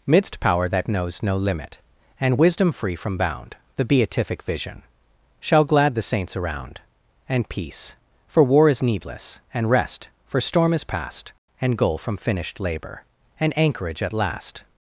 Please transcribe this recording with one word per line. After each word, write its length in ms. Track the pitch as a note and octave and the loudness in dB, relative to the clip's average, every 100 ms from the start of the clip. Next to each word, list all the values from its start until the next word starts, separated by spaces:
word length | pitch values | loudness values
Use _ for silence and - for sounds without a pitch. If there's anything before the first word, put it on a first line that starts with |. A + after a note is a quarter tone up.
| - | 4
'Midst 320 | E3 - - | 2 2 -2
power 280 | A2 F2 F2+ | 0 2 2
that 200 | F#2+ G#2 | 0 0
knows 340 | G2+ F2+ - | -2 -2 -4
no 160 | G#2 F#2+ | -2 0
limit, 420 | G2 E2+ - - _ _ _ _ | 0 -4 -8 -18 _ _ _ _
And 200 | C3 B2 | 0 4
wisdom 340 | E3+ E3+ F#3 | 4 4 0
free 240 | - G2+ | 0 -6
from 220 | F2 G#2+ F#2 | -4 -6 -2
bound, 400 | F2 C2+ - - _ - | -2 -2 -12 -20 _ -6
The 80 | |
Beatific 580 | A#2 C3+ A2+ - A2 F#2 | 2 2 2 0 -4 -6
Vision 400 | - D#2+ - - - _ _ _ _ _ | -4 -6 -6 -12 -20 _ _ _ _ _
Shall 240 | - D#3 | 2 4
glad 300 | D3 D3+ C#3+ | 4 4 4
the 80 | A2+ | 0
Saints 340 | - G#2+ F#2 G2 | -2 -2 -2 -4
around; 440 | F2 C#2+ B1 - _ _ _ _ - | -4 -6 -10 -16 _ _ _ _ -4
And 220 | B2+ A2+ | -2 -2
peace, 460 | - D#2 - - - _ _ _ | -6 -8 -8 -10 -12 _ _ _
for 160 | - | 4
war 260 | C3 C#3 D#3 | 6 8 6
is 120 | C3 | 4
needless, 600 | B2 G2+ - - - - _ | 0 -2 -6 -10 -10 -10 _
And 160 | A#2+ A2+ | -4 2
rest, 400 | B2 - - - _ | 2 2 -8 -12 _
for 160 | _ C3+ | _ -4
storm 320 | - E3+ E3 | 0 2 2
is 120 | E3 | 0
past, 480 | - - C3 - - _ _ _ | -2 -6 -6 -12 -14 _ _ _
And 160 | C3 A2+ | -2 2
goal 200 | G2+ D#2+ | 0 0
from 180 | - G2+ | -4 -4
finished 440 | - F#2+ F2 - | -2 -2 -4 -6
labor, 420 | F#2 D#2+ - - _ _ _ _ | -4 -4 -8 -16 _ _ _ _
And 160 | D#3 D#3+ | -2 2
anchorage 460 | D#3+ - F2 D#2+ | 0 0 -6 -4
at 100 | F#2+ | -4
last. 500 | G#2+ F#2+ - - - _ _ | 0 -2 -2 -10 -12 _ _